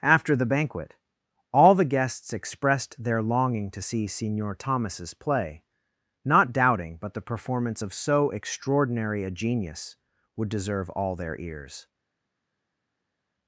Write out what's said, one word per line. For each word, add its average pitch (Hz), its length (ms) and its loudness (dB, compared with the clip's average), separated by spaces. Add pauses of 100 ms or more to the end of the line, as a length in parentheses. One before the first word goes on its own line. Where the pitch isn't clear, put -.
After 156 320 4
the 123 120 0
banquet, 135 480 -2 (580)
all 170 220 10
the 185 100 4
guests 131 480 -2
expressed 135 680 -2
their 113 180 0
longing 113 480 0
to 98 140 -10
see 107 260 -4
Signor 107 480 -4
Thomas's 110 560 -4
play, 95 540 -4 (580)
not 143 300 4
doubting 107 420 2
but - 160 -10
the 110 80 -8
performance 120 640 -4
of 101 120 -6
so 147 380 2
extraordinary 113 920 -2
a 95 60 -4
genius 104 680 -4 (400)
would 110 120 -2
deserve 98 420 -2
all 95 260 -4
their 85 240 -6
ears. 78 480 -12 (1600)